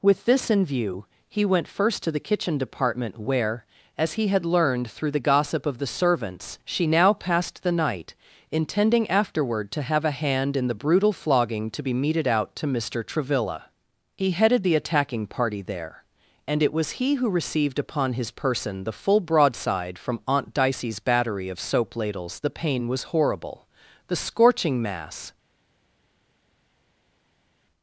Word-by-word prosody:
With 200 -1 +4
this 250 +1 +3
in 200 -3 +4
view, 105 - -4 0.2
he 210 -1 0
went 185 -5 +2
first 205 +1 0
to 165 - 0
the 150 - -2
kitchen 180 -4 -1
department 125 -3 -3
where, 115 -1 -1 0.3
as 160 0 0
he 220 -2 0
had 195 -3 +1
learned 140 -9 +2
through 150 +8 -4
the 150 - 0
gossip 145 +2 +2
of 140 -4 -2
the 140 - -3
servants, 125 - -1
she 175 - 0
now 170 +6 +6
passed 175 -4 -2
the 180 - 0
night, 155 - -2 0.4
intending 210 +8 +2
afterward 135 - 0
to 150 - -3
have 155 +2 0
a 155 - +2
hand 140 -1 -1
in 130 - 0
the 120 -1 -1
brutal 175 - +3
flogging 120 - 0
to 105 - -6
be 135 -2 -2
meted 150 +6 0
out 110 -2 0
to 150 - -3
Mister 120 -2 -2
Travilla. 140 -5 -2 0.5
He 190 -1 0
headed 220 +3 +4
the 175 -4 +4
attacking 140 -9 0
party 110 -4 -2
there, 85 -4 -9 0.4
and 150 +2 0
it 145 0 +3
was 160 - -2
he 270 +3 +2
who 250 -5 0
received 155 -6 -1
upon 135 -3 -1
his 120 -2 -4
person 105 -7 -3
the 110 - -4
full 200 - +2
broadside 125 - +2
from 120 +1 -5
Aunt 140 0 0
Dicey's 130 -6 0
battery 115 -5 0
of 95 -2 -7
soap 110 +3 -1
ladles. 100 -6 -5
The 145 - -1
pain 130 -8 -2
was 130 +6 -4
horrible, 155 -2 -1 0.4
the - - -1
scorching 185 - +3
mass 95 -8 -7
140 Hz, 165 wpm, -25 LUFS, 115-170 Hz, 0.5 s, now